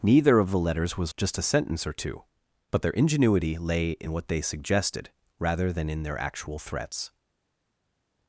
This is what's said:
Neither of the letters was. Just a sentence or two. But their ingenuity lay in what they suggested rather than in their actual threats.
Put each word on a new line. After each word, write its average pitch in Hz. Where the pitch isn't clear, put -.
Neither 127
of 95
the 95
letters 85
was. 87
Just -
a -
sentence -
or 76
two. -
But 101
their 87
ingenuity 110
lay 85
in -
what 80
they 82
suggested -
rather 85
than 80
in 78
their 73
actual 76
threats. -